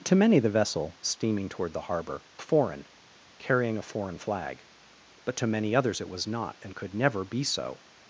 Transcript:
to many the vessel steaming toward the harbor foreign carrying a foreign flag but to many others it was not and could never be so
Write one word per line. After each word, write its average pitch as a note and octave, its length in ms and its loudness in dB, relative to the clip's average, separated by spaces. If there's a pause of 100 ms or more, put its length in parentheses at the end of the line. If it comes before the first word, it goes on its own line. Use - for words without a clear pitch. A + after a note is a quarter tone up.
to F#3 100 6
many G3+ 240 8
the A2 100 4
vessel G2+ 520 0
steaming G#2 460 -2
toward F2 260 -4
the D#2 80 -6
harbor D#2 420 -4 (120)
foreign F#2+ 520 2 (500)
carrying A#2+ 400 2
a G2 40 -4
foreign F#2+ 360 -6
flag E2 460 -4 (600)
but B2+ 120 -4
to - 100 -2
many G#2+ 300 0
others B2+ 240 2
it F2+ 80 -8
was F2+ 180 -6
not G#2+ 360 -4
and G2 120 -12
could F#2+ 200 -8
never A2 300 2
be A#2 200 -4
so C2 360 -6 (300)